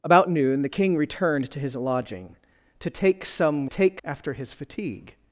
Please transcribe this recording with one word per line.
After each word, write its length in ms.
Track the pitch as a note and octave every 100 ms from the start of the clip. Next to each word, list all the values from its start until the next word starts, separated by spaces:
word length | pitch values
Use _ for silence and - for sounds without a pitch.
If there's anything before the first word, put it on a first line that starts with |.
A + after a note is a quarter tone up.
About 260 | D3 F3 F#3
noon 320 | E3 C3 C3+
the 80 | C#3
king 280 | - F#3+
returned 560 | E3 D3+ - F3 D3 B2+
to 80 | C#3+
his 160 | C#3
lodging, 640 | B2+ C3 B2+ A#2 F#2 F#2 - _ _ _ _
to 100 | F3
take 360 | - F#3+ F#3
some 440 | - - D#3+ D3 C3+
take 360 | - F#3+ F#3+
after 300 | D#3+ C#3 D3+
his 200 | A#2 B2+
fatigue. 640 | - - - F#3+ G2 - _ _